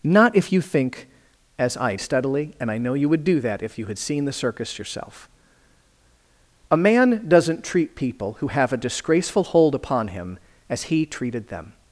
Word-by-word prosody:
"Not 210 - +6
if 190 0 +3
you 185 -1 +4
think 150 -8 -2 0.5
as 125 -1 0
I 125 -5 -1
steadily; 140 +5 -2
"and 120 -3 -3
I 110 - -4
know 125 +2 -2
you 145 +1 +1
would 160 -1 +1
do 175 -6 +3
that 110 -5 -4
if 110 +1 -9
you 110 - -7
had 105 -2 -9
seen 145 +4 -3
the 140 - -3
'circus' - - -5
yourself. - - -12 1.4
A 155 - +6
man 230 +5 +4
doesn't 165 -2 +4
treat 170 -4 -1
people 110 -6 -6
who 145 - -2
have 130 -2 +1
a - - +1
disgraceful 160 - 0
hold 160 -4 +4
upon 125 -5 -2
him 90 -1 -11 0.3
as - - -4
he 160 -1 +1
treated 120 -6 -7
them." - - -13
140 Hz, 185 wpm, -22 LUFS, 120-165 Hz, 1.4 s, Not